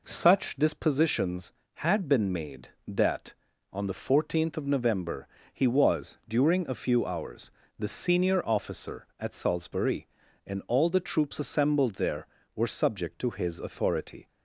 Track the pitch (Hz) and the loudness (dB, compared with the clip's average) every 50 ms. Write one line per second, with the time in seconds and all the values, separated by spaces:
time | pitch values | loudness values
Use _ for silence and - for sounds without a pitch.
0 | _ - - - - 175 196 190 - - - - 143 156 - _ - 156 139 135 | _ -6 -6 4 6 6 6 6 2 -10 0 0 0 0 0 _ -2 0 2 2
1 | 160 151 - - 101 90 90 90 87 - _ _ _ _ _ - - 160 190 214 | 0 0 2 -2 -2 -2 -2 -6 -8 -12 _ _ _ _ _ -4 0 0 0 0
2 | 180 135 139 117 104 95 90 85 78 73 67 64 - - _ _ _ - 101 101 | 2 2 2 4 4 2 0 -2 -4 -6 -10 -14 -16 -20 _ _ _ -6 0 2
3 | 107 90 73 - _ - - _ _ _ _ _ _ _ - 98 101 95 - - | 2 2 2 -2 _ -16 -20 _ _ _ _ _ _ _ -6 -4 -4 -4 -4 -6
4 | - - 135 147 156 - - 160 160 165 - 156 143 139 143 131 120 120 107 95 | 0 2 2 2 2 2 0 0 0 0 -4 -4 -2 -2 -2 0 2 0 0 0
5 | 87 82 76 69 - _ _ - - - _ - 131 123 120 139 139 101 87 76 | -2 -4 -6 -6 -8 _ _ -20 -20 -20 _ 0 0 2 4 4 4 4 4 2
6 | 71 - - _ _ - 113 117 135 156 180 190 170 131 127 - - 127 120 120 | -4 -10 -16 _ _ -2 0 2 4 4 2 0 -2 -4 -6 -4 0 2 2 2
7 | 104 - 90 82 76 64 60 - - - _ _ _ _ _ - 107 104 - - | 2 0 -4 -4 -6 -8 -10 -12 -14 -16 _ _ _ _ _ -4 -4 -2 -2 -2
8 | - - 175 175 180 185 190 185 - 107 113 104 - - 92 - - - 69 - | 0 2 2 2 2 2 0 0 0 0 0 0 0 -4 -8 -8 -6 -8 -8 -10
9 | - _ _ _ 113 113 - - - 107 87 90 - - - 95 107 131 110 76 | -12 _ _ _ -8 -6 -6 -2 0 0 0 0 -4 -4 -2 -2 0 0 -2 -4
10 | - _ _ _ _ _ _ _ _ - 98 98 - - 117 131 156 175 165 185 | -6 _ _ _ _ _ _ _ _ -6 -6 -6 -2 0 2 2 2 2 2 0
11 | 180 - - 160 151 143 - - 139 - - 160 143 147 147 143 139 117 98 - | -2 0 0 0 0 0 -2 -4 -4 0 2 2 2 4 4 2 2 0 0 0
12 | 92 85 76 76 76 _ _ _ _ _ _ 107 113 120 - - 165 135 110 92 | 0 0 0 -4 -8 _ _ _ _ _ _ -2 0 0 2 2 2 0 0 -2
13 | 87 80 _ _ - 120 - - 92 87 82 82 - - - - 110 95 87 80 | -6 -6 _ _ -4 -2 -2 0 -2 -2 -2 -4 -8 -8 -4 -2 0 0 0 0
14 | - - - 60 - _ _ _ | -4 -6 -16 -16 -18 _ _ _